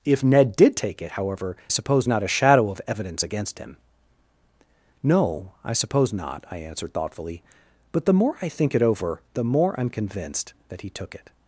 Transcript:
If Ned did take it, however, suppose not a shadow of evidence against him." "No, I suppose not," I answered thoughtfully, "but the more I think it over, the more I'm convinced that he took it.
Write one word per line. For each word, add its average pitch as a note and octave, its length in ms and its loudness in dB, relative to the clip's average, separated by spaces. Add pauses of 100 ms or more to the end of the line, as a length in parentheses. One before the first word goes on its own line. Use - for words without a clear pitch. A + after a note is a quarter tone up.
If C#3 200 2
Ned C3+ 320 6
did C4 200 8
take - 260 -4
it, E2 100 -10
however, F#2+ 440 -4 (120)
suppose C3 400 0
not A2+ 140 2
a F#2+ 60 -2
shadow C3+ 420 4
of F#2+ 160 -10
evidence G2 380 -6
against - 380 -6
him." - 160 -14 (1200)
"No, A2+ 520 0 (100)
I A2+ 100 -6
suppose C3 400 0
not," D#2 380 -8
I F2+ 60 -8
answered D#2+ 360 -10
thoughtfully, E2+ 480 -6 (520)
"but E3 120 -2
the F#3+ 80 4
more A#3 280 2
I F3 80 -6
think D3 260 -2
it A#2 80 4
over, F#2 380 0 (140)
the A#2+ 100 -4
more D3 340 0
I'm B2 120 -2
convinced G2 640 -8 (160)
that F#2+ 100 -12
he G2 80 -12
took - 260 -12
it. - 160 -20 (160)